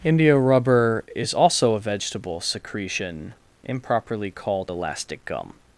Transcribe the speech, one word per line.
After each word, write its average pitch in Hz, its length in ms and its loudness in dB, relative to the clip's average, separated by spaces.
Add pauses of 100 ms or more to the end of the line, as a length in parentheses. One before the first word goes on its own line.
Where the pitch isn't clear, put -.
India 156 320 6
rubber 127 680 4 (120)
is 113 160 -4
also 131 440 2
a 107 40 -4
vegetable 101 640 -6
secretion, 92 920 -8 (340)
improperly 113 640 -4
called 95 400 -6
elastic 87 560 -8
gum. 50 300 -10 (220)